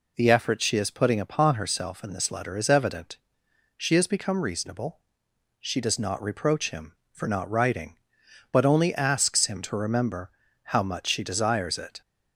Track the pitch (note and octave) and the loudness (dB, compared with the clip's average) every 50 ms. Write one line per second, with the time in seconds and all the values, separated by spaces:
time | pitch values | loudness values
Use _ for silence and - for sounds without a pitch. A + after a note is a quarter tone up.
0 | _ _ _ - A#2+ A#2 A#2 A2+ - - A2+ - - - - G#2 G2+ - _ - | _ _ _ 2 6 6 6 6 6 0 -2 -2 -2 0 0 0 -2 -2 _ 2
1 | C3+ B2 A#2+ G#2 F#2+ - - - D3+ D#3 C3+ A2 G2 - - - F#2 F2 F2 - | 2 2 4 0 -2 -4 0 2 4 4 4 0 -2 -4 -4 -4 -6 -8 -8 -10
2 | - G#2 F#2 F2+ - - - F#2 F#2 F2+ F#2 G#2 A2 - C#3+ C#3+ B2+ G2 F2 E2+ | -12 -12 -8 -6 -6 -6 -6 -8 -8 -6 -6 -2 2 4 4 4 4 0 -6 -6
3 | E2+ _ - _ _ _ _ _ _ _ _ _ _ _ _ _ - - E3 E3+ | -12 _ -20 _ _ _ _ _ _ _ _ _ _ _ _ _ 0 2 4 4
4 | F3+ - G#3 F#3 - - F#3+ F#3+ D#3+ G#2 F2 - - - F2 F2 A2+ D#3+ - _ | 4 2 -2 -4 -2 -4 -2 -2 -2 -4 -4 -6 -8 -10 -10 -8 -10 -10 -10 _
5 | _ _ _ _ _ _ _ _ _ _ _ _ - - - C3 A#2+ A2+ - - | _ _ _ _ _ _ _ _ _ _ _ _ -10 -4 -4 -2 0 0 -2 0
6 | A2 F#2+ G2 - G2+ G#2+ G2+ - - D3+ D#3 D3+ - - - E2 D#2 D#2 _ _ | -2 -4 -4 -2 -4 -6 -6 0 0 0 2 2 -2 -6 -6 -10 -12 -14 _ _
7 | _ _ _ - - - G#2 F#2+ F2+ F#2 G#2+ A2+ A#2+ B2+ A2+ F2+ D#2 D2+ - _ | _ _ _ -6 -2 -2 -2 -2 -2 -2 0 2 2 2 0 -2 -8 -12 -14 _
8 | _ _ _ _ _ _ - - _ _ - B2+ B2 C#3 D3 D#3 E3 F3 - - | _ _ _ _ _ _ -20 -20 _ _ 2 4 6 6 6 6 4 2 0 0
9 | C#3 C3+ C#3 C3 - - - - - - G#2 F#2 G2 - - G#2 G#2+ G#2+ A#2 A#2+ | 0 0 0 0 0 0 2 0 0 0 -4 -10 -8 -6 -4 -4 -2 0 0 2
10 | B2 A2+ F#2+ F2+ F2+ - _ _ _ _ _ _ _ - - A#2 G2 F#2+ F2+ E2+ | 0 0 -2 -6 -10 -12 _ _ _ _ _ _ _ 0 0 0 0 0 -4 -4
11 | - - - - G#2 - F#2 G2+ A2 G#2+ A#2 G#2+ F2+ E2+ - - D#2+ - _ - | -4 -4 -4 -4 -4 -6 -2 0 0 2 2 0 0 -4 -6 -6 -8 -14 _ -20
12 | _ _ _ _ _ _ _ | _ _ _ _ _ _ _